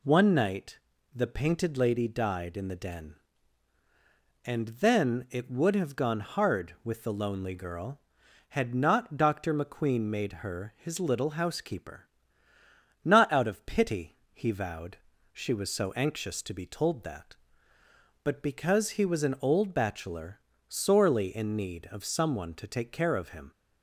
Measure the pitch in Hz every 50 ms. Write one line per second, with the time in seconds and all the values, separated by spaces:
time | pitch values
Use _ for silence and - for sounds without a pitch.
0 | _ 135 151 175 202 208 180 143 110 98 95 98 - - - - _ _ _ _
1 | _ _ _ 120 123 117 - 110 131 156 170 165 185 170 143 127 127 120 120 120
2 | 120 110 104 120 113 104 95 87 87 87 85 101 98 95 92 87 - 92 87 85
3 | 78 78 78 _ _ _ _ _ _ _ _ _ _ _ _ _ _ _ _ _
4 | _ _ _ _ _ _ _ _ _ 127 123 117 113 113 117 123 196 226 247 214
5 | 151 123 117 127 127 _ - 123 123 127 123 123 151 196 196 208 180 139 139 -
6 | 135 117 113 107 101 - - 196 208 190 123 95 87 - - _ _ 117 113 -
7 | - 117 104 101 104 101 98 95 95 92 92 90 95 87 87 85 90 120 143 _
8 | _ _ _ _ _ - - - _ _ - 143 131 120 120 127 135 156 202 240
9 | 226 - 151 135 156 151 147 - - 165 151 147 147 - - - 160 143 127 117
10 | 110 107 107 104 104 98 92 - - 101 87 87 98 107 _ _ - 170 165 -
11 | 185 147 123 107 131 151 147 160 170 175 156 - - - 104 87 _ - - -
12 | - _ _ _ _ _ _ _ _ _ _ _ _ _ _ _ _ _ _ _
13 | _ 156 196 226 214 - 156 135 120 110 98 - _ - - - 226 - 113 92
14 | 82 - _ _ _ _ _ - - 117 104 92 98 87 82 80 85 92 - _
15 | _ _ _ _ _ _ _ - - - 123 101 98 - - - 104 95 - 120
16 | 135 151 - - - 95 85 - - - 98 95 90 - - - 147 170 170 120
17 | - 82 71 76 - - - _ _ _ _ _ _ _ _ _ _ _ _ _
18 | _ _ _ _ _ 143 139 131 - 147 131 - - 165 196 220 214 214 - -
19 | 202 180 170 151 147 139 131 - - 131 151 190 214 196 170 143 117 104 - -
20 | - 98 85 82 80 87 107 _ _ _ _ _ _ _ - - - - 196 208
21 | 202 175 131 110 98 92 98 110 107 107 107 107 101 92 87 85 - - - 104
22 | - - - - 160 160 135 104 87 85 82 - - - - 127 117 - - -
23 | 165 170 139 98 85 - - 80 69 67 _ _ _ _ _ _